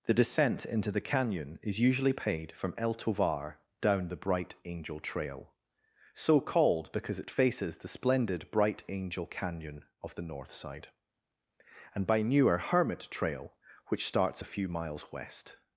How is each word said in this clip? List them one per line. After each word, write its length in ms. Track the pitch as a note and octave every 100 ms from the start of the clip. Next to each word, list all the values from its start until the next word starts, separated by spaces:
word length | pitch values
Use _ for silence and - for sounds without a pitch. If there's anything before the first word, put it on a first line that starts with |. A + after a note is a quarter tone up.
The 80 | -
descent 500 | A2 A#2+ - C#3 F#2+
into 260 | - A2+ G#2
the 100 | G2+
canyon 580 | - C3+ B2 F#2 C#2+ -
is 180 | G#2+ G2+
usually 340 | B2 B2+ C3+
paid 420 | C3 A2 D#2+ D#2+
from 200 | - F#2 -
El 160 | A2+
Tovar 640 | A2 - G2+ F2+ D2 D2 - _ _
down 260 | G#2+ G2 F2
the 80 | F2
Bright 380 | G2 F#2 F2+ -
Angel 340 | F2 E2+ D#2+ D2+
Trail, 540 | - F2 D2 C2+ - _ _ _ _ _ -
so 260 | - - D3+
called 500 | - F3 C3+ E2 D#2
because 260 | G#2 - F#2
it 100 | -
faces 480 | - C3 - F2+ -
the 100 | -
splendid 640 | - B2+ C3 A2 F2 -
Bright 320 | G#2+ G#2 - -
Angel 380 | F#2+ F#2 F#2 E2
Canyon 580 | - F#2 E2+ D#2 D2 - _
of 140 | E2 -
the 60 |
north 300 | E2+ C#2+ C2
side, 360 | - D2+ C#2+ - _ _ _ _ _ _ _ - - -
and 120 | G2+ G2
by 160 | A2
newer 360 | A2 C#3+ B2 F2
Hermit 500 | - F3 C#3+ F2 -
Trail 440 | - E2+ C#2 C2+ _ - - -
which 180 | G#2 -
starts 360 | A2 F#2 -
a 40 |
few 240 | - - F#2+
miles 440 | E2+ E2 D2+ -
west. 460 | D2 B1 - - - _